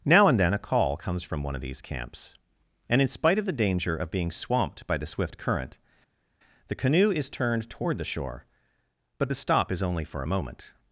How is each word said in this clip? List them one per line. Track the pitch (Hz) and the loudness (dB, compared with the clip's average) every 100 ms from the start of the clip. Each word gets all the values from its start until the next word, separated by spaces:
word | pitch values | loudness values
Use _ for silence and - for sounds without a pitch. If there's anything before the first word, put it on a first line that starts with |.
Now | - 180 196 | 6 6 8
and | 117 | 6
then | 87 | 4
a | 101 | 2
call | - 127 76 76 | 0 0 2 0
comes | - 90 | -4 -4
from | - 76 | -4 -4
one | 71 67 | -4 -4
of | |
these | 65 67 | -6 -10
camps, | - 65 58 - - - _ _ _ _ - | -8 -8 -8 -10 -14 -14 _ _ _ _ 0
and | 123 | 2
in | 135 | 2
spite | - 160 202 | 2 2 2
of | |
the | 202 | -2
danger | 135 104 90 87 78 | 0 2 2 0 -2
of | 85 | -2
being | 95 85 | -2 -2
swamped | - - 123 82 - - | -4 -2 -2 -2 -6 -4
by | 78 | -2
the | 73 | -2
swift | - 87 - | -4 -4 -2
current, | - 92 65 - _ _ _ _ _ _ _ _ _ | -2 -2 -4 -12 _ _ _ _ _ _ _ _ _
the | - | -2
canoe | 131 156 208 | 2 4 2
is | 156 135 | 2 -4
turned | - 123 117 110 | -2 0 0 -4
toward | - 131 110 | -6 -4 -2
the | |
shore, | 80 - 65 60 _ _ _ _ _ _ _ _ | -4 -4 -6 -8 _ _ _ _ _ _ _ _
but | 131 | -4
the | 135 | -4
stop | - 147 90 | 0 0 2
is | 90 | -2
only | 92 87 | 0 -2
for | 76 73 | -4 -6
a | 76 | -2
moment. | 95 65 - - _ _ | -2 -4 -10 -20 _ _